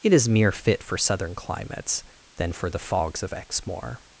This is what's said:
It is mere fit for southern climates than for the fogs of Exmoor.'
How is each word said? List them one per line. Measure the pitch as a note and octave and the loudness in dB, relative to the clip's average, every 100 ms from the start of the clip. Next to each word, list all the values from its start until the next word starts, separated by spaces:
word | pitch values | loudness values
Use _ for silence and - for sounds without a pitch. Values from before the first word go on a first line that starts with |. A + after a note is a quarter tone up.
It | A3 | 8
is | E3+ A#2 | 6 6
mere | A2 G#2+ | 6 6
fit | - - G2+ | 4 0 0
for | - F#2 | -2 -2
southern | - G2 F2 | 0 0 -4
climates | F#2 - - - - - - - - _ - | -8 -8 -8 -8 -8 -4 -6 -8 -20 _ -4
than | E2+ | -4
for | F2 F2+ | -2 -4
the | E2+ | -4
fogs | - F#2 E2 - | -2 -2 -2 -4
of | F#2+ | -8
Exmoor.' | - - - - - A#2+ B2 - _ | -8 -6 -6 -6 -8 -8 -12 -16 _